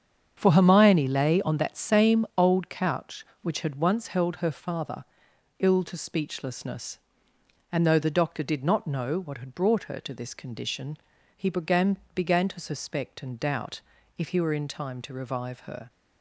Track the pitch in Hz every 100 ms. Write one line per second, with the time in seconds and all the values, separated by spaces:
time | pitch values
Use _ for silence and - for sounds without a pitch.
0 | _ _ _ _ 202 160 185 190 214 180
1 | 131 135 147 175 170 151 156 - - 208
2 | 220 226 226 - 180 185 175 - 185 131
3 | - - - _ 170 - 156 139 170 226
4 | - 185 175 165 170 - - 170 151 -
5 | - _ _ _ _ _ 190 185 180 170
6 | - 170 151 - 135 - - 120 - -
7 | _ _ _ _ _ _ _ 170 165 160
8 | 156 151 165 - 147 147 139 233 190 139
9 | 123 175 165 135 127 147 190 226 - -
10 | - 120 120 - 127 110 110 - 135 156
11 | _ _ _ _ 190 180 160 175 190 190
12 | _ - 170 175 185 - - 143 - 151
13 | 127 - 131 117 147 135 101 - _ _
14 | _ - 165 180 160 151 147 - 139 127
15 | - 131 123 127 123 123 - 127 113 _
16 | _ _